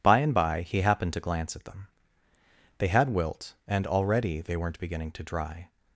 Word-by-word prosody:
By 105 +3 +9
and 150 +1 +2
by 80 -5 +2
he 90 +3 -1
happened 100 -4 +3
to - - -2
glance 80 -2 -3
at - - -16
them. 95 0 -15 0.9
They - - +2
had 140 - +5
wilt 85 -9 -3
and 100 -1 0
already 95 -4 +1
they 85 0 -4
weren't 85 -1 -5
beginning 80 -3 -6
to - - -11
dry. 80 +1 -7
85 Hz, 190 wpm, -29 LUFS, 80-100 Hz, 0.9 s, By